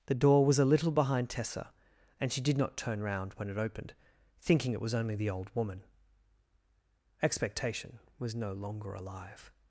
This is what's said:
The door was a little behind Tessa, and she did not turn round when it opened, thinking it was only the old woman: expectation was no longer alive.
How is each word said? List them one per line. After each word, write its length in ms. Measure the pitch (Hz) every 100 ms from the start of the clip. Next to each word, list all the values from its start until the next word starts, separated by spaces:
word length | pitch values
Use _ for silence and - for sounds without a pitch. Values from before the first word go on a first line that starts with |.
| -
The 80 |
door 300 | 127 143 143
was 140 | 139 139
a 60 |
little 260 | 135 147 165
behind 380 | 151 135 131 123
Tessa, 420 | - 110 - - _ _ _ _ _
and 120 | 131
she 100 | -
did 160 | 131 139
not 200 | 131 -
turn 240 | - 107
round 320 | 104 98 95
when 160 | - 101
it 80 | 98
opened, 360 | 110 - - - _ _ _ _
thinking 340 | - 160 123
it 80 | 110
was 120 | 113
only 220 | 117 113
the 140 | 107 104
old 200 | 92 98
woman: 280 | 120 107 92 - _ _ _ _ _ _ _ _ _ _ _ _ _
expectation 800 | 156 - 104 - 120 107 - 120 - _
was 160 | 123
no 180 | 113 107
longer 400 | 98 101 107 104
alive. 580 | 95 95 95 90 101 - _ _